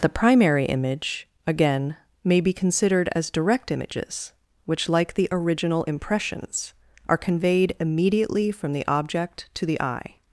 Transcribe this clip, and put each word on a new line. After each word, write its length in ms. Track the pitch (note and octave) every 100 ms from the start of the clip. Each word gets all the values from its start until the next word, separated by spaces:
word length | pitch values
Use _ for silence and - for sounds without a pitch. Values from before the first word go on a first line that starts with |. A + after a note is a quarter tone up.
The 80 | -
primary 560 | - A3+ B3+ F3+ C#3+
image, 600 | C3+ C3 C3 C#3 - - - _
again, 500 | - D#3 D3+ C3+ C#3 D#3 _ _
may 180 | F#3 F3+
be 120 | F3
considered 540 | F#3 F#3 - G3+ F#3 F3
as 160 | E3 D#3
direct 400 | D#3+ E3 B3 -
images, 640 | C3+ - B2 - - - _ _ _
which, 240 | - D#3+ -
like 240 | E3 E3+
the 140 | - F#3+
original 540 | F#3 E3+ D#3+ E3+ E3 D#3+
impressions, 880 | D3 - G#3 - - - - - _ _ _ -
are 80 | E3
conveyed 580 | - E3+ F3+ F3+ F#3 -
immediately 720 | E3 D#3+ F#3+ G#3 - G#3 G#3
from 200 | G3+ C#3+
the 140 | C#3+ -
object 600 | D3 D3+ E3+ E3+ - -
to 120 | - E3
the 140 | D#3
eye. 340 | C3+ A#2+ - _ _